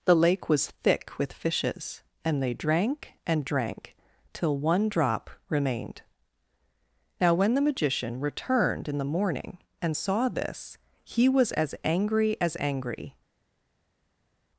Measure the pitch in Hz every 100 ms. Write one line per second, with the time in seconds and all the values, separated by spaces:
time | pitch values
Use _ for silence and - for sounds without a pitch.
0 | - 170 165 185 - 147 - - 208 -
1 | - - 143 - 160 - 127 - - -
2 | _ _ 160 147 131 120 156 156 220 294
3 | - _ - 160 135 143 113 - - _
4 | _ _ _ - 160 143 151 180 214 185
5 | 131 110 - - _ 147 139 117 - -
6 | _ _ _ _ _ _ _ _ _ _
7 | _ _ 180 170 208 262 285 277 143 -
8 | 120 123 143 - - 254 151 80 - 143
9 | 139 165 202 147 - - _ _ 165 156
10 | - 202 254 175 - - - - _ _
11 | - - 254 269 240 - 156 - - 175
12 | 208 220 220 - 170 - 147 135 127 -
13 | 143 _ _ _ _ _ _ _ _ _
14 | _ _ _ _ _